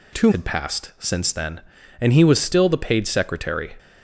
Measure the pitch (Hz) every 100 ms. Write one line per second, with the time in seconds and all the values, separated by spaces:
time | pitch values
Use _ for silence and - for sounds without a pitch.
0 | _ - 226 95 - 82 73 - - _
1 | - 90 87 - 78 85 - _ - -
2 | 120 135 165 135 - 180 185 151 - 113
3 | 104 - 90 85 78 80 78 - _ _